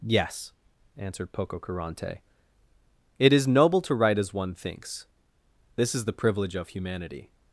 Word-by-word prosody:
"Yes," 110 -7 -1 0.4
answered 95 -2 -9
Pococurante, 85 -3 -8 1.0
"it 135 +1 +8
is 140 -1 +6
noble 155 +8 +6
to 145 - -1
write 110 -3 +4
as 100 -2 -2
one 95 -2 -5
thinks; - - -10 0.7
this 120 +2 0
is 120 -4 -2
the 110 - -2
privilege 100 -4 -1
of 90 -2 -6
humanity. 90 -3 -9
100 Hz, 135 wpm, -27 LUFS, 90-120 Hz, 1.0 s, it